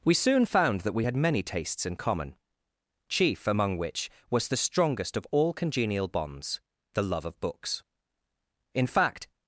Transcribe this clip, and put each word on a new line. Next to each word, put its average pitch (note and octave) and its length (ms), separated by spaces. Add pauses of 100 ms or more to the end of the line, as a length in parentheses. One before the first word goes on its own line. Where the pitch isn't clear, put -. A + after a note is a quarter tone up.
We E3+ 120
soon C4 300
found D3 380
that G2 120
we A2+ 100
had B2+ 140
many C#3+ 260
tastes - 420
in F2+ 120
common, D#2 400 (720)
chief C3+ 400
among G2+ 280
which - 320 (220)
was A#2+ 160
the - 160
strongest C#3+ 540
of G#2 160
all D#3 200
congenial G#2+ 540
bonds, D2 540 (340)
the G#2 80
love F2 220
of E2 160
books. - 420 (920)
In B2+ 120
fact - 420 (180)